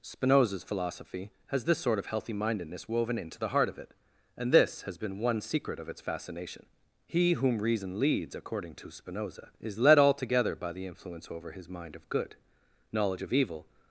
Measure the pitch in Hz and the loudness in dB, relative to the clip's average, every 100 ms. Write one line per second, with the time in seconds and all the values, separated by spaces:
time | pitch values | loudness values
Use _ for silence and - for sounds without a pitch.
0 | - - 127 139 117 95 - 98 90 - | -16 -2 4 6 4 -2 -4 -2 -2 -6
1 | - 92 98 _ - 135 117 165 127 107 | -10 -10 -10 _ -6 -4 0 0 2 0
2 | - 113 - 104 107 107 80 87 - 117 | -2 -6 -4 -2 -2 -2 -4 -10 -4 -2
3 | 117 117 82 - 104 135 120 - - - | 0 -2 -6 -6 -2 0 0 -4 -14 -18
4 | _ _ _ - 123 151 113 - - 87 | _ _ _ -6 4 6 6 -2 -8 -6
5 | 104 95 120 113 - 156 - 80 80 80 | -6 -2 0 0 -2 -4 -4 -6 -8 -8
6 | - 80 - 85 92 - - _ _ _ | -6 -6 -6 -8 -8 -12 -18 _ _ _
7 | _ 165 175 143 131 113 110 113 95 95 | _ 2 2 4 2 2 2 0 -2 0
8 | 143 117 78 87 - 107 87 76 - - | 2 2 -2 -8 -6 -6 -6 -12 -14 -14
9 | - 95 104 - - _ 113 101 131 151 | -8 -6 -6 -8 -18 _ -8 4 8 10
10 | 143 139 117 127 107 78 87 85 95 85 | 8 4 2 2 2 -2 -6 -4 -8 -8
11 | 92 85 - 82 82 92 85 90 82 78 | -10 -10 -10 -10 -8 -10 -10 -10 -10 -14
12 | _ 135 - - _ _ _ _ _ 110 | _ -2 -2 -10 _ _ _ _ _ 0
13 | 101 92 92 135 110 80 - _ _ | 0 0 0 0 0 -4 -12 _ _